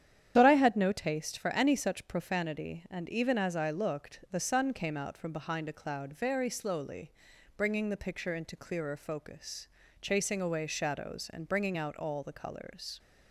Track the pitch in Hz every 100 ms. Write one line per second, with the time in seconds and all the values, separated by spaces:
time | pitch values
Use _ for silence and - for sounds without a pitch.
0 | _ - _ 240 254 294 262 214 190 208
1 | 165 156 - - 185 - 269 277 202 -
2 | - 175 - 180 165 151 160 165 175 185
3 | 170 226 247 240 185 170 156 156 214 147
4 | - - - 180 - 254 269 - 160 147
5 | 139 - 170 156 - 160 156 - 156 143
6 | 139 151 254 269 254 - 214 170 139 90
7 | - _ - - - - 208 214 214 196
8 | - - 185 165 160 - - 175 147 143
9 | - 151 - - - - - - - -
10 | - 202 196 196 180 160 156 - 151 143
11 | - - - - 160 196 202 175 151 -
12 | 160 143 139 - - - - - - -
13 | - - -